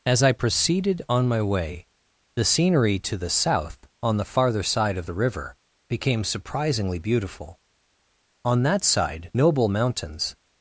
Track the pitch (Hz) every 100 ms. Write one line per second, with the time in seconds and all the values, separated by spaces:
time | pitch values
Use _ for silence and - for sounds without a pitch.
0 | 131 123 135 120 120 - - 180 196 175
1 | - 123 123 113 104 98 80 87 - _
2 | _ _ _ - 113 - 180 165 113 98
3 | - 98 87 - - 117 82 - - _
4 | 117 104 101 - 127 107 92 - 107 92
5 | 85 90 123 95 65 - _ _ _ 117
6 | 135 113 101 113 - 139 156 117 95 90
7 | 95 120 95 - 85 - _ _ _ _
8 | _ _ _ _ 123 123 131 196 - -
9 | 82 87 87 117 156 143 110 101 123 -
10 | 76 78 - - _ _